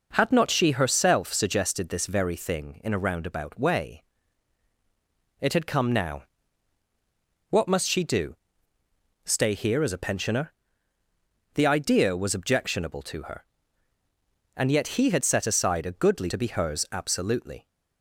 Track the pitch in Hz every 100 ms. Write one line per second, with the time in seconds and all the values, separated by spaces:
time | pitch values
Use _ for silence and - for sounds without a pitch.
0 | _ - 226 247 156 - 165 131 131 -
1 | 185 139 87 - 104 104 92 - 90 87
2 | - 98 90 85 - 80 73 - 110 101
3 | 95 87 82 80 73 - 147 147 65 -
4 | _ _ _ _ _ _ _ _ _ _
5 | _ _ _ _ 139 170 - 147 120 117
6 | 85 71 - _ _ _ _ _ _ _
7 | _ _ _ _ _ 208 180 185 - 185
8 | 170 110 71 - _ _ _ _ _ _
9 | _ _ - - 113 101 110 127 147 90
10 | - 98 - 113 156 _ _ _ _ _
11 | _ _ _ _ _ - 143 151 147 247
12 | 107 90 98 98 - 123 - - 82 71
13 | - 80 - - _ _ _ _ _ _
14 | _ _ _ _ _ - 131 143 - -
15 | 262 165 - 117 110 - 95 85 90 90
16 | 196 - 90 95 117 - 80 76 - 95
17 | - - 92 120 - 64 _ _ _ _